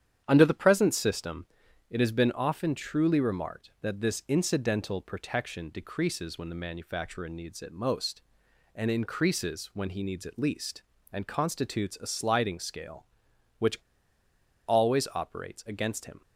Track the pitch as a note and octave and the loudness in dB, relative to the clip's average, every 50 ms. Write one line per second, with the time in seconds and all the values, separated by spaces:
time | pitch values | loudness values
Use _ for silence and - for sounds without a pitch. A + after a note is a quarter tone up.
0 | _ _ _ _ _ - C#3 C#3+ D3 D3 - - - F#3 G3+ G3 G#3+ E3 - - | _ _ _ _ _ 6 8 8 10 8 6 6 6 6 8 8 6 4 4 2
1 | - A2 - - - F2 D#2+ D#2+ - _ _ _ _ _ _ _ _ _ - A#2 | 0 0 0 0 -6 -8 -8 -8 -12 _ _ _ _ _ _ _ _ _ 0 2
2 | B2 A2+ A2+ A#2+ B2 A#2+ - - B2+ D3 D#3+ - - E3 C#3+ - - - - D3+ | 2 2 4 4 4 4 2 0 -2 -2 -2 0 -2 -2 -2 -2 -6 -2 0 2
3 | D#3+ E3 D#3+ D3 C3 A#2 F#2+ F2+ D#2+ - - - - - _ _ - G#2+ G2+ G2+ | 2 4 4 4 2 2 0 -2 -4 -6 -8 -12 -18 -20 _ _ -4 -4 -4 0
4 | A2 A2+ G#2+ - _ - C#3 E3 F3+ - - D3 A#2+ A#2 G#2+ G#2+ - - G2+ F#2 | 0 0 0 -2 _ 2 2 2 2 2 0 0 2 2 0 0 0 -2 -6 -6
5 | - - - F2+ - - - A#2+ - - - F2 E2 D#2 - G2 - - - - | -4 -8 -10 -10 -6 -2 -2 -2 -2 -4 -10 -10 -10 -8 -10 -12 -12 -8 -2 -2
6 | E3 F3 - - F2 E2 - - E2 E2+ E2+ E2+ F2 E2+ E2+ E2+ E2 _ - F2 | -2 -2 -2 -4 -8 -8 -8 -8 -8 -8 -6 -6 -6 -6 -8 -10 -8 _ -6 -6
7 | E2 - - - F2 E2 E2 E2+ E2+ E2 E2+ - E2 E2 E2 F2 A2+ C3 A2+ - | -6 -6 -8 -10 -8 -8 -8 -10 -10 -12 -12 -12 -14 -12 -10 -4 -2 -2 -2 -2
8 | - - - - _ _ _ _ _ _ _ _ _ _ _ - A2 A2+ A2+ A#2 | -4 -8 -8 -10 _ _ _ _ _ _ _ _ _ _ _ -4 -2 0 0 0
9 | A2+ - - - D#3 F#3 F3 - - E2+ D#2 - - - _ G2+ G2 F#2+ F2+ G2+ | -2 -4 -2 0 2 2 2 0 -4 -4 -6 -6 -12 -10 _ -6 -6 -4 -4 -4
10 | G2 G2 F#2+ F2 - - - - C#3 D3+ - - - - - - _ _ _ _ | -4 -4 -4 -6 -8 -10 -6 -2 -2 -2 -2 -4 -8 -10 -10 -12 _ _ _ _
11 | _ _ - G2 G2 - - - D3+ E3 - - C3+ - - A#2 G2+ F#2+ - - | _ _ -8 -8 -8 -4 -2 -2 -2 -2 -2 -4 -6 -4 -2 -2 -2 -4 -6 -10
12 | - - - - - A2 A2 A#2+ A#2 G2+ F2 E2+ - - - - E2 D#2+ D#2 - | -10 -8 -8 -4 0 2 2 2 2 0 -4 -6 -8 -10 -10 -10 -12 -12 -14 -16
13 | _ _ _ _ _ _ _ _ _ _ _ _ A2+ A2+ - - _ _ _ _ | _ _ _ _ _ _ _ _ _ _ _ _ 0 0 0 0 _ _ _ _
14 | _ _ _ _ _ _ _ _ _ _ _ _ _ - - G2 A2+ A2+ B2+ C#3 | _ _ _ _ _ _ _ _ _ _ _ _ _ 4 6 6 6 6 4 2
15 | C3+ - - F2+ E2 - - F2+ F2+ F#2 - - - - G#2 G2+ G#2 A2 A2 - | 2 0 -4 -6 -6 -4 -8 -10 -10 -10 -12 -14 -12 -10 -4 -2 -2 -2 -2 -4
16 | - - F2+ - _ _ _ | -10 -12 -16 -16 _ _ _